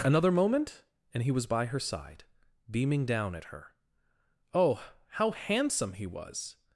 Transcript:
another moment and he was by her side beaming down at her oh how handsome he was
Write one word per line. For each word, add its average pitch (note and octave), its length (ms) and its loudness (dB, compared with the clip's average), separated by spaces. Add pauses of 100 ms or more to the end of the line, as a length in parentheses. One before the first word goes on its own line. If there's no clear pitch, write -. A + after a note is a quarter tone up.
another D#3+ 280 6
moment A3 520 2 (300)
and A#2+ 100 -2
he C3+ 80 0
was B2+ 140 0
by A#2 220 0
her C3 120 -4
side D2 440 -8 (460)
beaming C3+ 360 0
down G#2+ 300 -2
at D#2+ 100 -12
her - 300 -18 (800)
oh E3 300 2 (260)
how A3 220 0
handsome G#3 640 -2
he G2 140 -8
was - 500 -12 (180)